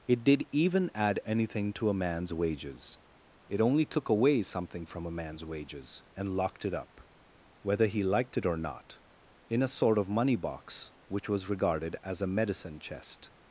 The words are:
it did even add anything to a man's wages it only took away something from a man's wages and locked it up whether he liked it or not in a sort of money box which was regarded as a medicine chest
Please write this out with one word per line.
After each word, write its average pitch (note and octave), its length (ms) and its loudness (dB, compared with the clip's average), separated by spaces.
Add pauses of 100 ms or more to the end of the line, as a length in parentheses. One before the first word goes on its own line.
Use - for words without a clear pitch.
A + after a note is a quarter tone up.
it A#2+ 160 4
did C#3 280 4
even F3 420 2
add G#2 320 2
anything G#2+ 480 0
to A2 160 0
a G2+ 40 2
man's F2 400 -2
wages D2 680 -4 (500)
it G2+ 100 -4
only C3+ 260 4
took - 220 -2
away A#2+ 360 4
something F2 420 -6
from E2+ 200 -8
a E2+ 60 -4
man's D#2+ 320 -8
wages D#2 600 -8 (120)
and F#2+ 220 -2
locked F#2+ 280 -2
it F#2+ 80 0
up - 280 -10 (640)
whether G2+ 240 4
he G2+ 160 0
liked G#2 340 2
it G2+ 80 -2
or F2 120 2
not D2+ 420 -8 (500)
in A#2 140 2
a C3 40 0
sort A2+ 300 2
of G2+ 100 2
money A#2 280 2
box - 580 -6 (140)
which G2 200 -4
was G2 220 -2
regarded E2+ 540 0
as F#2 180 -4
a F#2+ 60 0
medicine F#2+ 520 -2
chest - 520 -12 (180)